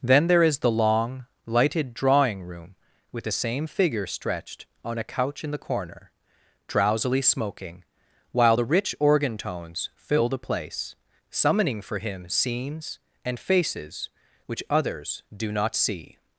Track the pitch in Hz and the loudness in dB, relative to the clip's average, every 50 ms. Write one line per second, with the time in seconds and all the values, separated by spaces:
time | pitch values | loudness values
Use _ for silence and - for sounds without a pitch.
0 | - 117 127 143 165 170 180 175 165 160 147 - - 120 113 110 110 107 110 110 | 6 6 6 6 6 6 6 6 6 4 2 2 0 2 4 4 4 4 4 2
1 | 113 120 131 131 123 _ _ _ _ - 113 117 131 151 - 165 143 123 117 - | 0 -2 -6 -10 -14 _ _ _ _ 0 2 4 4 4 2 -2 -4 -4 -6 -2
2 | 139 135 135 143 139 120 101 98 90 90 87 85 82 87 92 _ _ _ _ _ | 2 4 4 6 4 2 0 -4 -8 -10 -10 -10 -12 -16 -20 _ _ _ _ _
3 | _ _ - 120 - 110 - - - 113 120 135 156 156 - - 190 160 123 107 | _ _ -10 -6 -4 -4 -4 -2 -2 -2 -2 -2 -4 -4 0 0 0 2 2 -2
4 | 98 - - - - 113 92 85 - - - - - _ _ _ - 113 117 113 | -4 -4 -6 -6 -4 -4 -4 -4 -6 -10 -16 -18 -18 _ _ _ -8 -6 -4 -4
5 | 110 - - - 127 139 143 - - 147 147 147 - - 131 104 92 82 - - | -6 -6 -2 -2 -2 -2 -4 -8 -8 -6 -8 -8 -4 -4 -4 -4 -4 -6 -12 -16
6 | - _ _ _ _ _ _ _ _ _ _ _ _ - - 104 98 104 110 110 | -20 _ _ _ _ _ _ _ _ _ _ _ _ -2 2 4 4 4 2 2
7 | - 127 127 135 131 - - 135 113 101 - - 98 85 87 92 - _ _ _ | 0 0 0 4 2 2 2 2 -2 -4 -4 -8 -12 -12 -12 -14 -20 _ _ _
8 | _ _ _ _ _ _ - 120 120 117 113 117 120 117 151 190 202 - - _ | _ _ _ _ _ _ 2 4 6 6 6 4 2 2 0 0 0 -2 -2 _
9 | 147 147 147 147 143 127 110 107 - 107 90 87 85 85 - - - - _ _ | 4 4 4 4 2 -2 -4 -6 -6 -8 -8 -8 -10 -10 -10 -12 -12 -12 _ _
10 | _ - 147 147 117 120 131 123 - - 113 90 78 - - - - - - _ | _ 0 2 2 2 0 -2 -4 -4 -4 -4 -4 -4 -8 -8 -10 -10 -10 -14 _
11 | _ _ _ _ _ _ - - - 147 175 208 202 147 117 107 95 - 110 98 | _ _ _ _ _ _ -6 0 2 2 2 4 2 0 -2 -4 -6 -6 -6 -4
12 | 92 110 98 92 90 87 - - - 127 120 120 127 139 151 160 - - - _ | -4 -4 -6 -6 -8 -6 -4 -2 -2 -2 -2 -4 -4 -6 -6 -8 -10 -12 -14 _
13 | _ _ _ _ _ 127 123 - - - 190 185 165 - - 87 76 78 - - | _ _ _ _ _ -6 -6 -6 0 2 2 2 2 0 -4 -8 -10 -10 -10 -12
14 | - - _ _ _ _ _ _ _ - 117 - - _ 143 156 143 117 87 76 | -12 -12 _ _ _ _ _ _ _ -8 -6 -6 -2 _ 0 0 0 0 -4 -6
15 | 76 - - - _ _ 107 95 110 104 104 104 104 113 - - - - 101 85 | -8 -10 -10 -10 _ _ -6 -4 -4 -2 0 0 0 0 0 -2 -2 -2 -4 -6
16 | 78 - - _ _ _ _ | -8 -16 -20 _ _ _ _